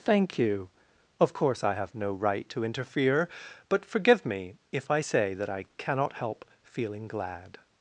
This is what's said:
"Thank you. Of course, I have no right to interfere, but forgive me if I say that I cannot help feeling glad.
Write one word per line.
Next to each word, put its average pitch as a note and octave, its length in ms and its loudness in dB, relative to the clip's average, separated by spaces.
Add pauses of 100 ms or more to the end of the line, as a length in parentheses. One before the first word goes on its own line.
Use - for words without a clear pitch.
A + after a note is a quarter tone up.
"Thank G3+ 360 4
you. G2+ 300 0 (500)
Of - 160 4
course, C#3 300 0
I G2+ 100 2
have G2 200 -6
no G2+ 180 -4
right G2+ 380 0
to A#2+ 140 -4
interfere, C3+ 640 0 (400)
but G3 160 0
forgive A3 400 4
me F#2+ 320 -6 (160)
if - 180 -6
I D3+ 120 0
say A2 340 0
that G2+ 160 -4
I G2 160 -6 (120)
cannot C#3 360 -2
help A2 320 -8 (180)
feeling G#2+ 440 -6
glad. F#2 500 -8 (240)